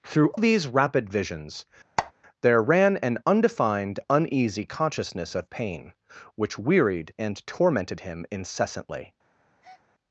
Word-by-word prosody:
Through 155 0 +3
these 220 -6 +4
rapid 135 -3 +2
visions, 90 -7 -6 0.8
there 120 -2 +6
ran 190 - +5
an 120 -3 -1
undefined, 110 - +2
uneasy 130 -8 +1
consciousness 155 -2 -4
of - - -6
pain, - - -8 0.4
which - - -4
wearied 85 -4 +2
and 105 -3 -6
tormented 175 - 0
him 85 -2 -11
incessantly. 95 -4 -6
120 Hz, 105 wpm, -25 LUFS, 100-160 Hz, 0.8 s, there